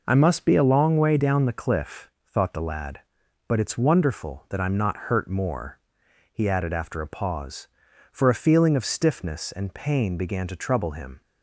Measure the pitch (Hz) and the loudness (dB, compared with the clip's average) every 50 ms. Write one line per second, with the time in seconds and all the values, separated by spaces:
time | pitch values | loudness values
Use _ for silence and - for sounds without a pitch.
0 | _ - 123 135 147 170 170 - _ - 170 170 139 131 131 139 151 160 160 156 | _ 4 4 6 6 6 4 2 _ 2 4 4 4 4 4 4 4 4 4 2
1 | 156 156 156 143 139 139 139 143 139 123 117 - - 131 110 80 71 - - - | 4 4 2 2 2 2 2 2 2 0 -2 -2 -2 0 0 0 -2 -6 -12 -20
2 | - _ _ _ _ _ _ 110 95 - - 78 82 80 78 78 73 69 67 - | -20 _ _ _ _ _ _ -2 -2 0 -2 -6 -6 -4 -6 -6 -8 -10 -12 -14
3 | _ _ _ _ _ _ _ _ _ _ 117 107 107 - - - 120 139 170 185 | _ _ _ _ _ _ _ _ _ _ -2 -2 -2 -2 -2 0 2 4 4 4
4 | 156 143 - - - 76 67 67 _ _ - 95 92 92 98 101 107 104 - - | 2 2 -2 -4 -10 -12 -12 -12 _ _ -4 -4 -2 0 0 0 0 -2 -4 -6
5 | - - 120 110 - - 95 95 95 87 71 62 58 69 - _ _ _ _ _ | -4 -2 -2 -2 0 -2 -4 -4 -2 -4 -4 -6 -10 -12 -14 _ _ _ _ _
6 | _ _ _ _ _ _ _ - 107 98 95 92 87 82 85 82 82 - - 80 | _ _ _ _ _ _ _ -4 -2 0 0 -2 -2 -2 -4 -4 -6 -6 -6 -8
7 | 76 73 - - 104 92 85 73 69 69 - - - _ _ _ _ _ _ _ | -8 -8 -6 -6 -4 -4 -4 -4 -8 -10 -14 -16 -18 _ _ _ _ _ _ _
8 | _ _ _ - 135 127 117 - - 160 156 165 165 160 151 131 - - - - | _ _ _ 2 2 2 2 4 2 4 4 6 6 4 2 0 0 -4 -4 0
9 | - 160 - - - 82 78 78 - - - 95 101 95 _ - - 147 147 139 | 0 0 0 0 -8 -8 -8 -8 -10 -12 -8 -6 -6 -6 _ -8 -4 -2 0 0
10 | 113 95 90 85 92 87 98 92 92 87 92 - - - 131 117 92 80 73 73 | 0 0 -2 -2 -4 -4 -2 -4 -4 -6 -6 -10 -4 -2 -2 0 0 -4 -6 -8
11 | 67 65 65 - _ _ _ _ | -12 -12 -16 -18 _ _ _ _